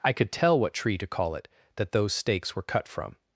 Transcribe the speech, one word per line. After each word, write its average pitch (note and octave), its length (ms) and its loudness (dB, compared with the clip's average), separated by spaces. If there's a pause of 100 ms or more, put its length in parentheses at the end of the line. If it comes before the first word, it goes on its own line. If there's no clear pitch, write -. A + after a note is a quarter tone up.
I C3 100 2
could A#2+ 180 0
tell E3 280 4
what G#2+ 140 0
tree G#2+ 240 0
to F#2+ 100 -6
call E2+ 280 -2
it - 120 -10 (280)
that G2+ 160 -2
those G#2 220 2
stakes - 420 -2
were F#2+ 60 -4
cut - 260 -2
from. - 280 -10 (200)